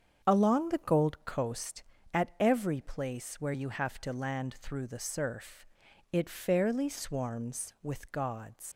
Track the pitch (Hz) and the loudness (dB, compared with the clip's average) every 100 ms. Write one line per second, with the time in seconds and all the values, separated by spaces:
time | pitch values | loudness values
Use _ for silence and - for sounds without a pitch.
0 | _ _ - 196 208 254 330 330 - 156 | _ _ 4 6 6 4 2 -2 4 4
1 | 156 - - - 117 117 - - - - | 4 0 -6 -2 -2 -4 -8 -12 -18 -20
2 | - 170 180 - 220 254 196 143 - - | -2 0 0 4 4 4 2 -2 -4 -6
3 | 135 123 - - 147 139 135 113 135 - | -4 -6 -10 -6 -4 -2 -4 -2 -2 -2
4 | 139 123 135 135 131 - - 139 123 120 | -6 -4 -2 -2 -4 -6 -6 -6 -6 -6
5 | - - 139 113 - - - _ - - | -6 -2 -2 -4 -12 -20 -20 _ -20 -20
6 | _ 175 165 - - 180 208 240 285 - | _ -2 -2 -6 2 4 4 2 -2 -4
7 | - 139 123 117 117 127 - _ 147 139 | -6 -2 -2 -4 -6 -6 -10 _ -6 -6
8 | - 147 135 113 110 110 - | -6 -4 -4 -4 -10 -14 -16